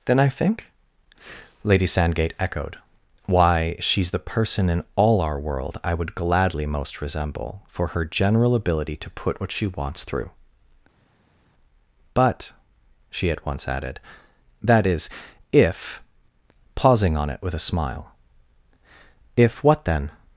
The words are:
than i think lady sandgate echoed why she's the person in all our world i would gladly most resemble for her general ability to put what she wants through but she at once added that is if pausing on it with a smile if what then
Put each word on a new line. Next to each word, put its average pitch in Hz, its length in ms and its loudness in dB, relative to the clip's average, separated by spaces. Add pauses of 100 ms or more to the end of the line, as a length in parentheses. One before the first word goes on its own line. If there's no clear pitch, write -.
than 127 140 4
i 139 100 6
think - 420 -2 (920)
lady 95 220 4
sandgate 85 540 2
echoed - 380 -6 (480)
why 85 540 4
she's 90 300 0
the - 160 -4
person 104 440 0
in 85 140 0 (120)
all 104 260 4
our 76 180 -2
world 69 440 -6
i 87 100 -2
would 85 220 -6
gladly 87 500 0
most 73 360 -6
resemble 73 680 -6
for 87 200 -4
her 85 140 -4
general 110 520 2
ability 80 420 -2
to - 140 -14
put - 280 -6
what 95 120 -6
she - 160 -4
wants 71 360 -6
through - 280 -6 (1800)
but - 380 2 (580)
she - 200 -2
at - 160 -4
once 69 220 -6
added 67 320 -6 (640)
that 113 240 4
is 92 220 0 (460)
if - 480 2 (760)
pausing 104 400 4
on 73 140 -2
it - 120 -10
with 90 120 -4
a - 160 -4
smile 78 420 -6 (1300)
if 120 260 4
what 151 220 4
then 76 240 0 (260)